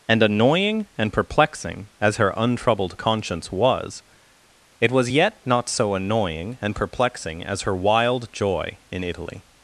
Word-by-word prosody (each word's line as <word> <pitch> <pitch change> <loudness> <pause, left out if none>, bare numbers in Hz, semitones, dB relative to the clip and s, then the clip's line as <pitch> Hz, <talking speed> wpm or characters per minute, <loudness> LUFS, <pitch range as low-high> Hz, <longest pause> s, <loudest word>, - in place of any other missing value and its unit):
And 110 0 +4
annoying 160 - +4
and 110 -3 -1
perplexing 95 +1 0
as 105 0 +2
her 100 -4 +3
untroubled 110 -6 0
conscience 105 -7 -2
was - - 0 0.8
it 115 - +4
was 130 -1 +2
yet 170 - +3
not 120 -1 +1
so 105 -4 +1
annoying 95 +2 -3
and 105 0 -2
perplexing 85 -3 -3
as 100 -3 -4
her 100 -3 -2
wild 115 +5 +2
joy 100 -3 -3
in 90 0 -6
Italy. 85 -1 -9
110 Hz, 145 wpm, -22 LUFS, 95-120 Hz, 0.8 s, And